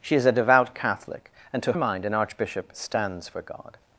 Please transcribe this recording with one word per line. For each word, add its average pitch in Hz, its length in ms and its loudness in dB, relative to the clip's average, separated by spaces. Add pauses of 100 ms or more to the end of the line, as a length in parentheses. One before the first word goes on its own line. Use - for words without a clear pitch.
She - 140 0
is 127 100 4
a 127 60 8
devout 123 440 4
Catholic, - 560 -6 (220)
and 127 100 -4
to 120 100 0
mind 110 320 -2
an 104 80 -2
Archbishop 107 600 -4
"stands 95 540 -6
for - 140 -10
God." - 380 -18 (180)